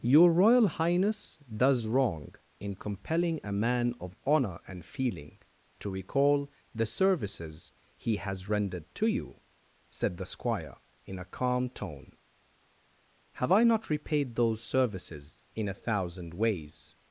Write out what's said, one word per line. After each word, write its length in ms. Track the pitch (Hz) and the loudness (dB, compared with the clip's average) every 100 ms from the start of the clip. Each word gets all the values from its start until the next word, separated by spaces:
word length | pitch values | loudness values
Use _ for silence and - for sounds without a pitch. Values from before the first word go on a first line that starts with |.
"Your 280 | 120 147 175 | 6 6 8
royal 340 | 165 208 247 | 6 6 6
highness 720 | 208 - 165 180 196 - - - 123 | 4 2 2 2 2 0 -6 -8 -10
does 300 | 107 131 127 | 2 2 4
wrong 480 | 110 123 123 80 73 - _ _ | 2 2 2 0 -8 -16 _ _
in 140 | 101 | -6
compelling 680 | 98 104 101 - 165 175 160 | -4 -6 -6 -2 0 0 -2
a 80 | 101 | -2
man 420 | 101 117 123 120 120 | 0 0 2 0 -2
of 160 | 92 - | -10 -6
honour 340 | - 151 110 85 - | 0 2 2 -4 -10
and 160 | 90 | -12
feeling 540 | - - 131 87 73 - _ _ _ _ | -10 -2 -2 -2 -10 -18 _ _ _ _
to 140 | 101 | -6
recall 580 | 95 92 139 143 143 143 _ _ | -6 -2 0 2 2 -2 _ _
the 140 | 110 113 | -4 -2
services 840 | - 190 175 107 - 80 78 - _ _ | 2 2 2 -2 -4 -8 -10 -16 _ _
he 200 | _ 113 | _ -2
has 340 | 101 98 98 95 | 0 -2 -6 -2
rendered 460 | 104 101 87 - | 0 0 -4 -8
to 100 | - | -2
you," 360 | 226 127 67 - _ _ _ _ _ | 0 0 -4 -14 _ _ _ _ _
said 260 | - 107 87 | -2 -2 -2
the 80 | |
squire, 520 | 92 - 123 104 78 - _ _ | -4 -2 -2 -2 -4 -12 _ _
in 140 | - 95 | -8 -8
a 60 | |
calm 440 | 95 - 127 127 127 | -8 -2 0 0 -2
tone. 440 | - 92 71 64 _ _ _ _ _ _ _ _ _ _ _ _ | -4 -8 -8 -14 _ _ _ _ _ _ _ _ _ _ _ _
"Have 180 | - 131 | -4 2
I 120 | 196 | 4
not 280 | 233 226 - | 4 2 0
repaid 460 | 151 - 151 131 117 | -4 0 -2 0 0
those 260 | 117 113 | 0 2
services 800 | - 131 123 101 - 78 73 - _ | 2 2 2 -2 -6 -8 -10 -14 _
in 140 | 113 101 | -4 -4
a 100 | 95 | -4
thousand 540 | - 104 90 87 85 | -2 -2 -2 -4 -8
ways?" 640 | 85 113 92 76 - - _ _ | -2 0 0 -6 -14 -16 _ _